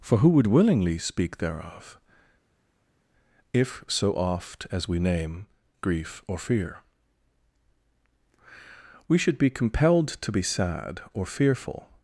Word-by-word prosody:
For 120 - +3
who 160 - +7
would 145 -9 +5
willingly 105 - +4
speak 85 +1 -4
thereof, - - -9 1.6
if 125 +1 0
so 100 0 +1
oft 90 0 -4
as 90 -3 -4
we 85 -1 -2
name 85 +1 -2 0.4
grief 80 -4 -4
or - - -5
fear, 105 -9 -3 2.3
we 165 - +5
should 175 0 +1
be 135 -1 +4
compelled 150 +7 +3
to 110 - -6
be 100 -4 -1
sad 90 -4 -3
or 95 - -5
fearful 135 +3 -1
100 Hz, 120 wpm, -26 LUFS, 90-135 Hz, 2.3 s, who